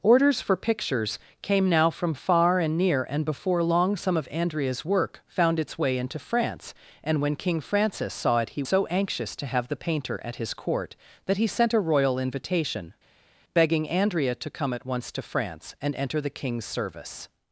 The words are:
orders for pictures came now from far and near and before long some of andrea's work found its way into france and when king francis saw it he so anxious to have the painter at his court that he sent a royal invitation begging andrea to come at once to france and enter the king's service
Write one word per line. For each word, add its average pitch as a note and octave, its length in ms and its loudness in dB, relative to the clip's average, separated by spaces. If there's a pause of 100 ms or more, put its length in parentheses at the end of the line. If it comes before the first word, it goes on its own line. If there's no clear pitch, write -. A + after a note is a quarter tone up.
orders C4 380 6
for F#3+ 160 0
pictures - 600 -2 (240)
came G3 260 2
now E3 220 4
from E3 240 -2
far F3 440 4
and D#3+ 160 0
near E3 280 2
and D3+ 200 -2
before E3+ 380 0
long F3 340 2
some F3+ 220 0
of D3 120 -2
andrea's D3+ 540 -2
work E3+ 440 -2
found E3 320 2
its - 180 -4
way C3 220 2
into B2+ 180 -4
france C#3+ 560 -4 (300)
and D3+ 180 2
when D3 140 2
king E3 260 -2
francis G3+ 500 0
saw A#2+ 280 2
it - 180 -2
he C#3+ 60 -2
so F#3+ 240 2
anxious F3+ 500 -4
to C#3 100 -8
have B2 220 -2
the - 80 -4
painter D3 480 -4
at A#2+ 120 -8
his - 180 -4
court A2+ 420 -4 (300)
that G3 100 0
he G#3+ 100 2
sent A#3 280 0
a A3 60 4
royal C#3 380 2
invitation C3 760 -4 (580)
begging D#3 340 4
andrea F3 480 0
to - 140 -10
come C3 240 -2
at A#2+ 120 -8
once B2+ 280 -4
to - 80 -4
france F#2+ 600 -6
and C#3+ 140 -2
enter C#3+ 240 -2
the C#3 100 -4
king's A#2+ 360 -6
service - 640 -8 (220)